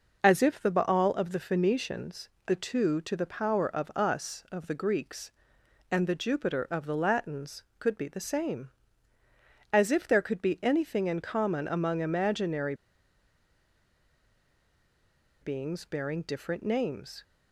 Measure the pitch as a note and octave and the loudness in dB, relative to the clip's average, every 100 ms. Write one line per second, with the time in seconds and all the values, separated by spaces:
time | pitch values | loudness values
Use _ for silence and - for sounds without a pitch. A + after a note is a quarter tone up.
0 | _ _ G3+ F#3 C#4 - G#3 F3+ - F#3 | _ _ 6 8 4 2 0 2 2 4
1 | F#3+ - F3 F3+ - F3+ F3+ B3+ - A#2 | 4 2 -2 -4 -2 2 2 2 -2 -8
2 | C#3 - - _ - F#3 - B3+ F#3+ D3+ | -8 -14 -20 _ -4 -2 0 0 2 0
3 | - F3+ F3 - G#3+ G#3+ D#3+ - D3+ - | -2 -4 -4 -2 0 0 0 -2 -4 -2
4 | G3+ C#3 - - - F#3 D#3 D3+ G3 F#3 | 0 -2 -6 -12 -10 -10 -8 -4 -2 -2
5 | - - - _ _ _ _ _ _ F3+ | -4 -14 -16 _ _ _ _ _ _ 0
6 | F3+ E3+ A3+ C#4+ F#3+ C#3 - E3 D3 D3+ | 0 0 -2 -2 0 -2 -2 -6 -4 -2
7 | F3 A#3 - C#3+ C#3+ - _ _ A#3 G#3+ | 2 0 -2 -10 -10 -16 _ _ -2 -2
8 | C#3 F#3+ - C#4+ D#4+ C#3 C3+ _ _ _ | -8 -8 -4 -4 -2 -6 -10 _ _ _
9 | _ _ _ _ _ _ _ G#3 G#3 D#4+ | _ _ _ _ _ _ _ 4 6 2
10 | - G#3+ - A3 F#3+ D3+ A#3+ D4+ D#4 G#3 | 4 4 4 0 0 2 2 2 2 0
11 | F#3 E3 - A3 G#3+ D#3 D3 F3 E3 E3 | 0 -2 -2 -2 0 0 -2 0 0 0
12 | D#3+ E3+ G3 G#3+ F#3 D3+ C#3+ C#3 _ _ | 0 0 0 0 -2 -2 -4 -6 _ _
13 | _ _ _ _ _ _ _ _ _ _ | _ _ _ _ _ _ _ _ _ _
14 | _ _ _ _ _ _ _ _ _ _ | _ _ _ _ _ _ _ _ _ _
15 | _ _ _ _ C#3+ C3+ C#3 F3 - D3+ | _ _ _ _ -8 -6 -6 -8 -6 -4
16 | C#3 D#3+ D#3+ C#3 - F3 G#3 A#3+ G#3+ C#3 | -4 -4 -6 -8 -4 -4 -2 -2 -2 -6
17 | - - - _ _ | -14 -18 -20 _ _